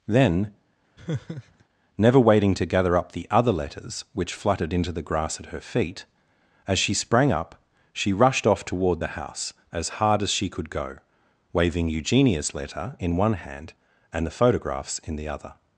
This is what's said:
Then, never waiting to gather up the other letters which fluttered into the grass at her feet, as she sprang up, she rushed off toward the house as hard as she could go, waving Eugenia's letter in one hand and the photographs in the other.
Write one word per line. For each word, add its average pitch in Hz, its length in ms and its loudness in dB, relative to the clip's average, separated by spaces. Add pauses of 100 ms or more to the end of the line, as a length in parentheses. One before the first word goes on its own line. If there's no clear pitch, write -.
Then, 107 460 2 (1400)
never 120 220 6
waiting 107 360 6
to 92 100 -2
gather 90 320 2
up 85 160 -2
the 85 180 -10
other 117 220 4
letters - 600 -8
which 90 200 -4
fluttered 90 400 -2
into 90 180 0
the 80 120 -8
grass 78 360 -4
at - 80 -16
her 73 140 -10
feet, - 440 -4 (640)
as 95 120 0
she - 140 0
sprang 123 380 2
up, 82 300 -4 (320)
she - 200 -2
rushed 120 340 4
off 101 180 2
toward 90 360 0
the - 100 -4
house - 440 -10 (200)
as 85 160 -6 (120)
hard 104 220 4
as 95 80 -2
she 98 180 -2
could 82 200 -8
go, 69 280 -8 (560)
waving 85 360 2
Eugenia's 80 680 2
letter 76 440 -10
in 85 180 -2
one 107 180 2
hand 76 380 -12 (400)
and 82 140 -2
the 80 40 -4
photographs 78 680 0
in 78 160 -8
the 76 120 -8
other. - 260 -10 (240)